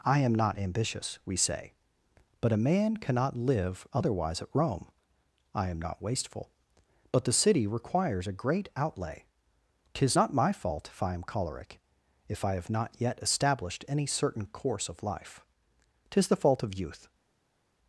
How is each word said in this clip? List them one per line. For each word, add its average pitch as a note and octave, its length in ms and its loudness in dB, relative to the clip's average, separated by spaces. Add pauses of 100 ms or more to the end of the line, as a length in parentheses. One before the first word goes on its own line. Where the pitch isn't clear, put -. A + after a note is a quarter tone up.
I C3+ 180 4
am B2 120 4
not G#2+ 240 4
ambitious, G2 680 -2
we F#2+ 100 -2
say; - 380 -2 (680)
but A#2 120 4
a A2 140 4
man G#3 320 2
cannot C3+ 400 0
live A2 560 0
otherwise F2 480 0
at - 100 -10
Rome; C3+ 380 -2 (640)
I F#2+ 160 0
am E2+ 100 -4
not D#2+ 220 -6
wasteful, - 480 -6 (640)
but B2+ 140 2
the B2 140 4
city E3 280 6
requires A#2 580 0
a F#2+ 140 -6
great F3 360 0
outlay; A2 500 -4 (680)
'tis C3+ 240 2
not F#3+ 220 2
my D3 180 4
fault - 360 -4
if - 120 -14
I F2+ 140 0
am F2 80 -6
choleric E2 580 -6 (480)
if G#2 160 -4
I G2 80 0
have F2+ 160 -4
not A2 300 -2
yet A#2 240 -2
established B2+ 680 -2
any D3 160 -2
certain A#2 400 -2
course - 420 -6
of - 160 -12
life: - 380 -8 (680)
'tis G3 160 2
the G3 100 4
fault C3+ 260 2
of G2 160 -6
youth. - 300 -10 (800)